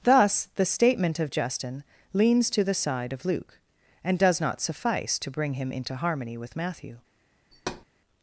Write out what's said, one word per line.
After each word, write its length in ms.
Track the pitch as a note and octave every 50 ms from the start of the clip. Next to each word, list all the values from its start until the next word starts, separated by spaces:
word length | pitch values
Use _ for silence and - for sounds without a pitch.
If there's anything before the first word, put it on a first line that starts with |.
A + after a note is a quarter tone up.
| -
Thus 460 | A#3+ C4 C4+ G#3 G3+ - - - _ _
the 100 | - F#3+
statement 540 | F3+ - - A#3 B3 B3+ - F#3 E3 D#3+ -
of 100 | D#3+ C#3+
Justin 540 | - D#3 A#2+ B2+ - - - B2 B2+ C#3 - _ _ _ _ _
leans 380 | - F#3+ G#3+ A#3 A#3+ A#3+ A#3 -
to 120 | - G#3+ G3
the 100 | F#3+ F#3+
side 400 | - - D3+ C3 B2 B2 B2 C3
of 120 | B2+ -
Luke 340 | F#3 E3+ G2 - _ - _ _ _ _ _ _ _ _ _ -
and 140 | E3+ F#3
does 240 | E3+ F#3+ F#3 E3+ -
not 180 | E3+ C3 - -
suffice 600 | - - D3+ - - A#3+ G3 A2 - - - -
to 120 | - C#3+
bring 240 | C3 D#3 D#3 C#3+ C3+
him 160 | C3 C3 C3
into 240 | - C3 B2 - C3
harmony 420 | B2+ E3 F3 D#3+ C#3 B2 A#2 A#2
with 180 | A#2 A#2 A#2+ -
Matthew. 420 | D#3+ E3+ F#3 E3+ - - A2+ A#2 A#2 _ _ _ _ _ _ _ _ _ _ _ _ _ - - - - _ _ _ _ _ _ _